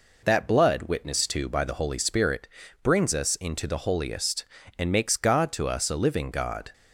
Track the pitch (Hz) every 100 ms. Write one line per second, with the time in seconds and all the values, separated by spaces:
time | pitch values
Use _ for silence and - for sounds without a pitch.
0 | _ _ - 110 - 117 165 69 80 82
1 | 76 69 - 76 65 71 71 - 78 67
2 | - 113 92 67 - - - _ 120 185
3 | 170 78 69 - 87 80 78 73 - 90
4 | 67 55 - - - - - - 87 101
5 | - - 110 131 165 - 67 62 - 76
6 | 131 90 67 67 62 53 - _ _